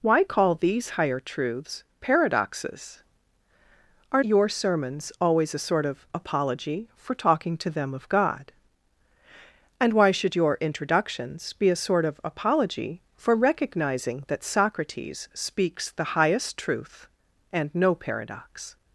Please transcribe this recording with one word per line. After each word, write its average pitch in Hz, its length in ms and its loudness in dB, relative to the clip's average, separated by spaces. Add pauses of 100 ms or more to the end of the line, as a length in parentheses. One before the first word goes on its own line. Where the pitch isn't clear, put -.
Why 233 200 4
call 190 320 4
these 202 360 0
higher 135 280 0
truths 127 640 -6 (160)
"paradoxes"? - 1000 -2 (1080)
Are 269 120 4
your 208 240 4
sermons 151 720 -4
always 160 340 2
a 151 40 -6
sort 156 260 0
of 139 300 -4
apology 147 840 -4
for - 180 -8
talking 165 440 0
to - 120 -4
them 143 240 -4
of 131 140 -12
God? 190 460 0 (1200)
And 233 140 2
why 208 200 6
should 190 220 0
your 165 280 4
Introductions 151 920 -4
be 202 160 2
a 180 80 4
sort 170 300 0
of 151 180 -6
apology 180 760 -2 (140)
for 233 200 2
recognizing 151 920 0
that - 180 -4
Socrates - 880 -2
speaks - 560 -4
the - 240 -6
highest 170 420 2
truth - 540 -6 (420)
and 151 220 -2
no 180 200 2
paradox? - 840 -10 (180)